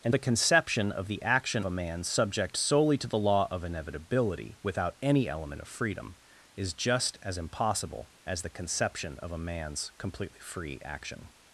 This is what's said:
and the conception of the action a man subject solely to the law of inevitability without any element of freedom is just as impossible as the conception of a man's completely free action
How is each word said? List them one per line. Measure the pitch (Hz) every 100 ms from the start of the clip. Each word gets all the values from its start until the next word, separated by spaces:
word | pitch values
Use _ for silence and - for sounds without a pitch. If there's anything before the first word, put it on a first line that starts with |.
and | 117
the | 131
conception | - 117 - 170 - - 101
of | 95 95
the | 101
action | 110 127 - 117
a | 92
man | 90 85 85
subject | 87 - 107 104 92 -
solely | - 143 151 139
to | 113
the | 110
law | 101 101 95
of | 92
inevitability | 85 85 80 76 80 127 113 82 55 -
without | 101 98 87 -
any | 139 143 104
element | 78 76 76
of | -
freedom | - 113 95 60 - - - -
is | - 95
just | - 123 123 - -
as | 101 87
impossible | 80 - 110 101 78 73 - -
as | - 87
the | 85
conception | - 90 - 107 - 82 67
of | 85
a | 85
man's | 85 85 76 73 - -
completely | 95 - 95 -
free | - - 78 65
action | - 71 - - - - -